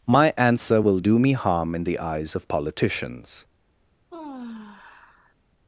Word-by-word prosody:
My 140 +6 +5
answer 120 -2 +4
will 100 -3 +2
do 105 +5 +2
me 135 +3 +3
harm 85 -9 -2
in 85 - -5
the 85 0 -4
eyes 80 -2 -5
of - - -8
politicians. 75 -4 -5
95 Hz, 115 wpm, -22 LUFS, 80-120 Hz, -, My